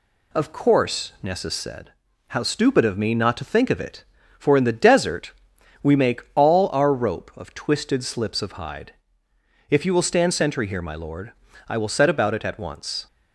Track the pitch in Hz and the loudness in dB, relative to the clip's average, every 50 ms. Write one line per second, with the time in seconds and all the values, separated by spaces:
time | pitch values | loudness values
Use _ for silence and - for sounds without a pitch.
0 | _ _ _ _ _ _ _ 160 151 - - - - 247 214 147 98 87 - - | _ _ _ _ _ _ _ -4 -4 -4 -8 -2 2 4 4 4 2 0 -4 -8
1 | - - _ _ - 95 92 - - 82 - - - - - - - - _ _ | -8 -10 _ _ -8 -8 -8 -6 -6 -8 -8 -8 -8 -10 -12 -14 -18 -20 _ _
2 | _ _ _ _ _ _ - 127 113 - - - 214 269 - 160 110 107 92 98 | _ _ _ _ _ _ -6 -6 -4 -4 -2 2 2 4 4 4 2 4 0 0
3 | 107 107 117 117 117 117 117 - 139 - - 220 262 254 110 87 71 64 - - | -2 0 0 2 2 0 0 -2 -8 0 2 2 2 2 -2 -4 -4 -12 -14 -18
4 | _ _ _ _ _ _ _ _ - 147 143 139 127 120 113 113 - 220 269 233 | _ _ _ _ _ _ _ _ 2 4 4 4 4 2 0 4 6 6 6 6
5 | 123 87 76 - - - _ _ _ _ _ _ _ _ _ _ - 143 143 139 | 4 -2 -6 -8 -10 -16 _ _ _ _ _ _ _ _ _ _ 2 4 4 4
6 | 135 123 120 - - _ _ 147 143 156 170 185 196 - - 135 143 143 139 123 | 4 2 0 -4 -10 _ _ 4 4 6 6 4 2 2 0 0 2 2 2 0
7 | 120 104 85 - - - _ - - - _ - - - 151 143 - - 143 131 | 0 -2 -2 -4 -10 -18 _ -16 -18 -16 _ -8 -2 -2 -2 -2 0 -4 -4 -4
8 | 120 - - 123 113 98 - - 107 95 - - 82 76 73 69 76 - _ _ | -4 -6 -4 -4 -6 -4 -4 -6 -8 -8 -10 -12 -10 -10 -10 -12 -14 -18 _ _
9 | _ _ _ _ _ _ _ _ _ _ _ _ _ _ 147 143 - 185 185 175 | _ _ _ _ _ _ _ _ _ _ _ _ _ _ 0 0 0 0 0 0
10 | 170 - - 180 170 175 - - 165 143 - 135 110 98 98 90 85 80 76 76 | 0 0 0 0 0 0 0 0 -2 -2 -2 -4 -6 -6 -6 -8 -8 -8 -10 -10
11 | 82 78 80 87 98 - _ _ _ _ _ - _ - 110 113 107 104 - - | -10 -10 -10 -12 -14 -16 _ _ _ _ _ -20 _ -6 -4 -4 -4 -4 2 2
12 | 143 165 165 135 110 104 110 107 - 95 - - 104 82 71 78 - - - - | 2 2 4 0 0 0 -2 -4 -6 -8 -8 -8 -10 -10 -10 -12 -12 -10 -10 -10
13 | - _ _ _ _ _ | -12 _ _ _ _ _